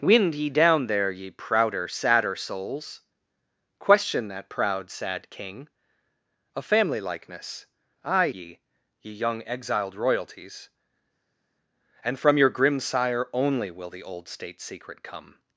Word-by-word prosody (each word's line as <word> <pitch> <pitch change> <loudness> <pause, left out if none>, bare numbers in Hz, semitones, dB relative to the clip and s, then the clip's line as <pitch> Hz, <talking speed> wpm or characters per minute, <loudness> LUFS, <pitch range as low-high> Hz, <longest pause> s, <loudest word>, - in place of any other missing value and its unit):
Wind 205 -6 +6
ye 150 0 -3
down 155 -2 +5
there, 100 -2 +1
ye 95 +1 -11
prouder, 110 0 0
sadder 115 -2 +2
souls! 140 +11 -8 0.8
question 200 - +3
that 95 0 -11
proud, 95 -2 -2
sad 95 -1 -7
king! 105 +9 -12 0.9
A - - -5
family - - +2
likeness! - - -9 0.4
aye, - - +2
ye, 85 -2 -15 0.4
ye 110 - -13
young 115 +1 -3
exiled 105 -6 -4
royalties; - - -4 1.3
and 120 +3 -3
from 145 +1 +5
your 135 -1 +7
grim 135 +2 +2
sire 125 -1 -1
only 130 -5 0
will 90 +1 -12
the 90 - -14
old 85 -1 -12
State - - -11
secret - - -13
come. - - -14
115 Hz, 130 wpm, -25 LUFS, 95-135 Hz, 1.3 s, your